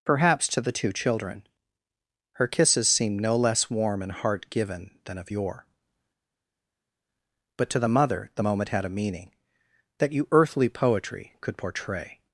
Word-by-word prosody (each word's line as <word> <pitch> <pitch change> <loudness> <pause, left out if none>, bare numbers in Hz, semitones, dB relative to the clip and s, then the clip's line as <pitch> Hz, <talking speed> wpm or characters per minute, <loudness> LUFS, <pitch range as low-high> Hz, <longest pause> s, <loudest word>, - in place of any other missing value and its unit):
Perhaps 160 +3 +4
to 130 - 0
the 125 - -2
two 115 -3 -2
children 105 -3 -3 0.9
her 125 - 0
kisses 125 -6 +5
seemed 105 -3 +3
no 110 +1 +1
less 115 -1 +3
warm 110 -4 -2
and 95 +1 -8
heart 100 0 -4
given 95 -4 -6
than 95 - -10
of 90 +3 -14
yore, 100 -3 -6 1.9
but - - -1
to 130 - 0
the 120 - +1
mother 135 +4 +1
the 115 - -2
moment 105 -1 -1
had 100 -2 -2
a 95 - -5
meaning 95 -2 -6 0.7
that 145 0 +1
you 145 0 -1
earthly 150 -5 +5
poetry - - -2
could - - -7
portray. - - -8
110 Hz, 155 wpm, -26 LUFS, 100-125 Hz, 1.9 s, kisses